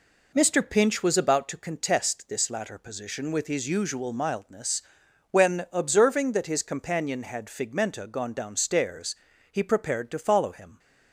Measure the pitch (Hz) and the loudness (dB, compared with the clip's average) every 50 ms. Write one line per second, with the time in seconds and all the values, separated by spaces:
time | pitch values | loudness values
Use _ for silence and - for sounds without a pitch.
0 | _ _ _ _ _ _ _ 277 302 - - 285 - - - 214 214 214 214 - | _ _ _ _ _ _ _ 2 2 4 4 2 0 4 2 4 4 4 2 2
1 | - 180 160 185 143 131 135 139 135 - - - - 170 160 - - - 180 131 | 0 2 2 4 4 4 2 2 2 -4 -14 -12 -10 -12 -8 -8 0 2 2 2
2 | - - - - - _ 107 104 - - 117 110 107 - 110 98 _ 117 104 98 | 2 -2 -4 -6 -8 _ -2 -2 -2 -2 -4 -8 -8 -10 -12 -16 _ -14 -14 -12
3 | 104 101 - - 135 151 160 156 147 - 147 143 120 131 175 208 208 156 143 127 | -10 -10 -8 -6 -4 -2 -2 -2 -2 -2 -4 -4 -2 -2 0 0 0 -2 -4 -6
4 | 127 123 117 120 147 160 131 101 - _ 110 101 120 - - - _ _ _ _ | -6 -6 -4 -2 -2 -2 -2 -4 -8 _ -20 -10 -6 -6 -6 -6 _ _ _ _
5 | _ _ _ _ _ _ - 190 190 180 180 180 175 _ - 180 170 147 - 202 | _ _ _ _ _ _ 6 6 6 6 4 -2 -6 _ -4 -2 -2 4 6 6
6 | 226 269 254 294 277 262 220 202 170 165 156 147 - - 156 139 - 165 175 165 | 6 6 4 0 -2 0 0 -2 -2 0 -4 -4 -2 -4 -6 -6 -4 -2 -2 -2
7 | 156 143 131 127 120 104 123 117 110 - - - 135 110 120 180 220 196 - 117 | 0 -2 -4 -6 -8 -8 -10 -10 -10 -10 -8 -8 -8 -4 -2 -2 -2 -2 -4 -8
8 | 101 107 - 135 123 120 113 127 113 104 104 - - - 180 170 127 92 87 82 | -12 -8 -6 -6 -6 -4 -6 -8 -8 -6 -4 -4 -2 2 2 2 2 0 -4 -10
9 | 87 - - _ _ _ _ _ _ _ _ 196 196 190 220 214 - 160 127 113 | -10 -10 -10 _ _ _ _ _ _ _ _ -4 0 2 0 0 2 -2 -2 -2
10 | 120 120 160 151 - - 208 202 147 98 - - 98 87 113 _ _ _ _ _ | -2 -6 -8 -4 2 4 4 4 4 0 -6 -12 -20 -20 -20 _ _ _ _ _
11 | _ _ | _ _